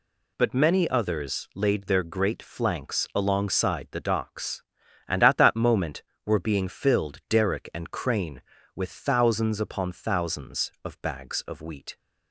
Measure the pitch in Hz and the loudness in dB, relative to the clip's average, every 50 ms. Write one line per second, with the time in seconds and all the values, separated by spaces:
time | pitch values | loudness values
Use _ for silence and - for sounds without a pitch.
0 | _ _ _ _ _ _ _ - 127 113 - 127 147 165 180 190 175 - - 123 | _ _ _ _ _ _ _ 0 0 2 4 4 4 4 4 4 2 2 0 0
1 | 104 90 85 78 71 69 - - - _ _ 95 101 104 101 104 95 - 98 95 | 0 0 -2 -2 -4 -6 -8 -10 -10 _ _ 0 2 2 2 0 0 2 2 2
2 | 87 82 85 92 95 101 113 - - - - - 117 107 90 76 69 - - - | 2 0 -2 0 0 0 0 -4 -12 -18 -6 0 0 0 0 -2 -6 -6 -6 -6
3 | - - _ 101 98 101 98 98 101 101 - - - 101 87 76 69 _ - 85 | -6 -2 _ 0 2 2 2 2 2 0 0 0 0 0 -2 -2 -6 _ -10 -6
4 | - 101 95 78 67 _ _ - - - - - _ _ _ _ _ _ _ _ | -2 -2 -2 -2 -2 _ _ -12 -10 -10 -10 -12 _ _ _ _ _ _ _ _
5 | _ - - 95 120 127 139 - 147 117 - 113 117 120 117 101 87 78 73 - | _ -4 0 4 4 4 6 6 4 4 4 4 2 4 4 2 0 -2 -6 -12
6 | _ _ _ _ _ 107 107 101 85 110 104 98 95 90 - - - 139 127 101 | _ _ _ _ _ 0 0 0 2 0 0 0 0 -4 -6 -2 0 2 2 2
7 | 80 73 - - _ _ 110 110 110 98 80 71 _ - - 85 85 - - - | 0 -4 -8 -14 _ _ 2 2 4 2 0 -4 _ -10 -8 -8 -8 -8 -8 -4
8 | - 127 120 104 90 80 71 67 _ _ _ _ _ _ _ - 95 - - - | -2 0 0 0 -2 -4 -8 -12 _ _ _ _ _ _ _ -6 -6 -6 -6 -8
9 | - - 127 123 120 117 110 107 113 110 107 98 107 - - 104 92 90 87 - | -4 0 2 4 4 4 4 2 0 0 0 -2 -4 -4 -2 -4 -4 -4 -4 -6
10 | - 113 101 90 87 82 - 73 67 60 64 - - - _ _ - 87 - _ | -4 -2 0 0 0 -2 -6 -8 -10 -10 -6 -6 -6 -8 _ _ -10 -10 -10 _
11 | - 80 69 65 65 64 - - - - 80 - 80 82 78 69 _ - - _ | -6 -6 -6 -6 -10 -10 -10 -10 -8 -8 -12 -10 -8 -10 -10 -10 _ -16 -18 _
12 | _ _ _ _ _ _ | _ _ _ _ _ _